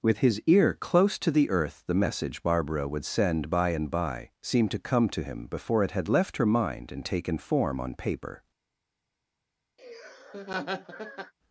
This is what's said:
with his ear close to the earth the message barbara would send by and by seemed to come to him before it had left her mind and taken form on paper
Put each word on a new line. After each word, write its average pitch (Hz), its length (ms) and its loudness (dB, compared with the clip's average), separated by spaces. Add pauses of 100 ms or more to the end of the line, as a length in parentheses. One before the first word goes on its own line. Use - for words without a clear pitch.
with 113 160 4
his 110 280 4
ear 160 260 6
close - 460 2
to - 100 0
the 147 220 4
earth 80 340 0
the 87 80 -2
message 85 480 0
barbara 78 460 0
would 73 180 -4
send 82 460 0
by 90 180 2
and 78 220 -2
by 71 400 -4 (100)
seemed 117 300 2
to 101 80 -4
come 120 300 2
to - 140 -4
him 62 260 -8
before 110 360 -2
it 90 80 0
had 90 180 -4
left 156 280 0
her 123 100 0
mind 82 460 -2
and 69 120 -8
taken 87 320 -2
form 80 440 -2
on 64 140 -6
paper - 500 -6 (3000)